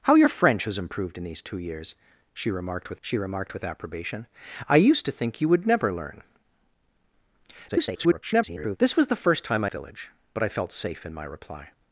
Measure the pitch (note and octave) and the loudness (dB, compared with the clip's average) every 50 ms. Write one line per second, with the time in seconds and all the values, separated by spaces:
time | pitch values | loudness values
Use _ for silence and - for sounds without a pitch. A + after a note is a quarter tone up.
0 | _ - D4 D#4 D#4 D4+ - - F#3 D3+ A2+ G2 - A2 G2 G2 F2+ E2+ - - | _ 8 8 8 8 6 4 4 4 4 4 2 -2 -4 -4 -4 -6 -6 -4 -6
1 | F#2+ F2+ - F2+ F2 E2+ D#2+ - - - - F#2 F2 E2+ D#2+ D#2 D#2 - - _ | -6 -6 -6 -8 -8 -8 -8 -10 -10 -8 -8 -8 -6 -8 -8 -8 -8 -10 -12 _
2 | _ _ _ _ _ _ _ - - A#2 G2 F2+ F2+ F#2 F2+ F2+ _ - - _ | _ _ _ _ _ _ _ -6 -4 -4 -4 -2 -4 -6 -6 -6 _ -10 -14 _
3 | - - - A2 G2 F#2+ G2 F#2+ G2 - - G2 - F2+ D#2+ _ - E2 E2+ E2+ | -6 -4 -2 -2 -2 -4 -4 -6 -6 -6 -8 -8 -6 -8 -8 _ -10 -10 -8 -8
4 | F2 - - G#2+ A#2+ _ _ - - - - - - - C#3 D3+ F#3 C4 D#4 - | -8 -8 -8 -10 -12 _ _ -20 -20 -18 -14 -14 0 4 6 6 8 8 4 4
5 | - - - - A#2+ A#2 - - D#3 D#3 F3 F3 F3+ A3+ A#3 A3 - G#2 F#2 F2 | 2 -2 -4 -2 -4 -4 -2 -2 2 2 2 2 4 0 0 2 0 -2 -2 -4
6 | D#2 C#2+ - - - _ _ _ _ _ _ _ _ _ _ _ _ _ _ _ | -8 -10 -14 -18 -20 _ _ _ _ _ _ _ _ _ _ _ _ _ _ _
7 | _ _ _ _ _ _ _ _ _ - - - - - - E4+ - - F2+ - | _ _ _ _ _ _ _ _ _ -20 -20 -20 -12 -2 -2 0 0 0 -4 0
8 | - E3+ F3 - - - A3 A3+ A3+ - - - - G#2+ G2 _ B3 B3+ - - | 2 2 2 2 -2 2 2 2 2 0 -6 -4 -4 -4 0 _ 2 2 4 2
9 | D4 C#4+ B3 - - F3 D#3+ - - - A#2+ G#2+ G#2+ G2 D#2+ D2 C#2 - - - | 2 2 0 0 2 0 0 2 0 -2 0 0 0 -2 -4 -6 -10 -12 -14 -16
10 | - - _ _ _ _ _ A2 G#2+ G2+ - - F#2 F2 - - - F#2 D#2 - | -18 -18 _ _ _ _ _ -4 -4 -2 -2 -4 -4 -2 -4 -4 -4 -4 -6 -8
11 | - E2+ D#2+ D#2 D2+ C#2+ D2 - - - D#2 D2 C#2 - _ _ _ _ | -10 -12 -10 -10 -10 -12 -12 -14 -14 -16 -16 -16 -16 -20 _ _ _ _